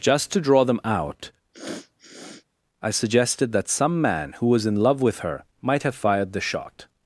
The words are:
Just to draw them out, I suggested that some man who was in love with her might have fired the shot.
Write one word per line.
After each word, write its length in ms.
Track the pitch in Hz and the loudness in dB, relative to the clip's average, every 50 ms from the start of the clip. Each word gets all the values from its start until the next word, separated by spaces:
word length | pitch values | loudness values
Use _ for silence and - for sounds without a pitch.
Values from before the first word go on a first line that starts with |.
Just 300 | - 127 135 147 - - | 4 2 2 2 0 -2
to 100 | - 202 | -2 -2
draw 240 | 156 139 139 135 131 | 2 4 4 4 4
them 160 | 123 120 - - | 2 0 -2 -2
out, 460 | 113 110 90 76 73 - _ - - _ _ _ _ _ - - - - - - _ _ _ - - - - - - - - _ _ _ _ _ _ _ _ | -2 -2 -2 -2 -6 -8 _ -18 -20 _ _ _ _ _ -16 -14 -12 -12 -14 -16 _ _ _ -20 -20 -20 -20 -20 -20 -20 -20 _ _ _ _ _ _ _ _
I 80 | - 110 | -6 -4
suggested 640 | 107 - - 107 110 120 123 120 - - 139 120 | -2 -2 -2 2 4 4 4 2 0 -2 -2 0
that 160 | 110 101 92 | 0 -2 -2
some 320 | - - - 139 156 175 165 | -2 -2 0 0 0 2 2
man 340 | 151 117 92 78 76 71 - - | 2 0 0 -2 -4 -8 -6 -2
who 80 | 120 | 2
was 180 | 120 120 117 107 | 4 4 4 2
in 120 | 110 104 | 2 0
love 240 | 101 107 127 143 135 | 2 2 2 2 4
with 180 | 127 117 - - | 2 0 0 0
her 240 | - 87 73 65 - _ _ _ | -6 -6 -6 -8 -12 _ _ _
might 220 | - 123 135 143 - | -2 -2 -2 0 0
have 120 | 139 123 | -4 -4
fired 360 | - - 104 101 98 98 92 | 0 0 0 2 0 -2 -4
the 80 | 95 98 | -6 -6
shot. 460 | - - - 85 - - _ - - _ _ _ _ | -6 -4 -6 -6 -8 -10 _ -20 -20 _ _ _ _